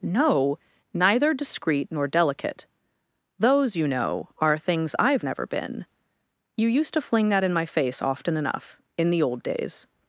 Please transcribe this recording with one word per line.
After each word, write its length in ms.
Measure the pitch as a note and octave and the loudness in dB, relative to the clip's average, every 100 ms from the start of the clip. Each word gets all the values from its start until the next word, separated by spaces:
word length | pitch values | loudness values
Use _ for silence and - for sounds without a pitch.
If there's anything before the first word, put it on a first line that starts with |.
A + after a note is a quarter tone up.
"No, 560 | E3+ G3 D#4 D#3 C#3 D3 _ _ _ | -2 0 2 2 0 -2 _ _ _
neither 400 | F3 F#3 A#3 D4 | 2 2 4 2
discreet 580 | C#4 C#4+ - - C#3+ - | 0 -6 -4 0 0 -2
nor 160 | D#3 C#3+ | -2 0
delicate. 580 | E3 D#3+ C#3 - - - _ _ _ _ _ _ _ | 2 2 0 -6 -8 -18 _ _ _ _ _ _ _
Those, 360 | A3 C#4+ C4+ | 2 4 2
you 120 | F3 D3+ | 0 0
know, 420 | B2+ F2 F2 - - | 0 -2 -2 -8 -2
are 180 | D#3 D#3 | 0 2
things 380 | - E3 D#3+ - | 0 0 0 0
I've 260 | A#3 C#4 | 0 0
never 220 | C#3 - - | -2 -6 -4
been: 400 | - - - - _ _ _ _ _ _ - | -4 -4 -10 -12 _ _ _ _ _ _ -2
you 120 | A3+ | 0
used 260 | B3 D#4 | 0 0
to 80 | D#4+ | -4
fling 280 | - A3+ G#3+ | 0 0 2
that 140 | G3 | 2
in 100 | F#3 | 0
my 120 | F3 E3 | 0 0
face 360 | - B2+ - | 0 -2 -2
often 340 | C3+ C3 - D#3 | -4 -2 -2 -2
enough, 420 | C#3+ - - - _ - | -2 -6 -10 -20 _ -2
in 120 | E3+ | 0
the 120 | E3+ | 2
old 200 | C#3 B2+ | 0 -2
days. 440 | - - D3+ - - _ | -4 -4 -6 -10 -20 _